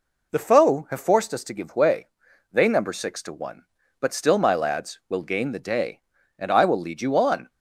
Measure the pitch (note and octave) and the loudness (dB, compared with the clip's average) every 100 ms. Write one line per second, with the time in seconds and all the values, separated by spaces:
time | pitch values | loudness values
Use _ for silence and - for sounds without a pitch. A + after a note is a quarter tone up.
0 | _ _ _ D3+ - B3 D#4+ C#3+ D3+ C3+ | _ _ _ -6 4 6 6 2 -6 -6
1 | - G#3+ G#3+ C3 - G2+ E2+ A#2 D3+ - | 2 2 0 -10 -8 -10 -8 0 2 0
2 | - _ _ _ _ G#2 G3+ G3 G2 - | -6 _ _ _ _ 0 2 2 -2 -6
3 | F#2+ - - D2+ C#2 A1 _ _ _ _ | -8 -8 -14 -12 -12 -12 _ _ _ _
4 | C3 - C#3 G3+ C3 F2 D2+ D2 - - | -6 -2 0 2 2 2 0 -4 -8 -20
5 | _ F#2 D#2+ F#2+ C3+ G2 F#2+ A#2 C#2+ - | _ -8 -4 -4 -4 -8 -6 -4 -4 -8
6 | _ _ _ _ F#2+ G2+ F#3 A2 E2+ E2+ | _ _ _ _ 0 2 4 0 -4 -6
7 | B2+ C#3+ C4 - B2 _ | -2 0 0 -2 -8 _